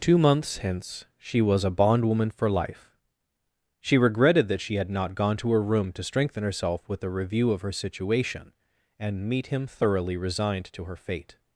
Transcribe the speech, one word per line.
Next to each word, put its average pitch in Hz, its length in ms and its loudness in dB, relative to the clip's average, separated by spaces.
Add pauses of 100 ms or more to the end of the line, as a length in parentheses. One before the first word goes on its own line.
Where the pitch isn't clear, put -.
Two 175 160 4
months 151 400 2
hence - 480 -6 (100)
she - 280 0
was 98 200 4
a 98 60 0
bondwoman 110 640 2
for - 180 -2
life! - 420 -4 (880)
She - 200 2
regretted 123 480 4
that 98 120 -2
she - 160 -6
had 95 140 -2
not 95 240 -4
gone 104 240 0
to 117 140 -2
her 113 100 4
room 104 320 0
to - 80 -10
strengthen 135 420 -4
herself 92 460 -4
with 98 140 -6
a 98 60 -4
review 95 420 0
of 95 100 -2
her 101 100 -4
situation, 98 800 -4 (440)
and 104 320 -4
meet 127 180 -4
him 135 200 -4
thoroughly 92 500 0
resigned 95 560 -2
to 95 120 -12
her 87 100 -10
fate. - 420 -10 (180)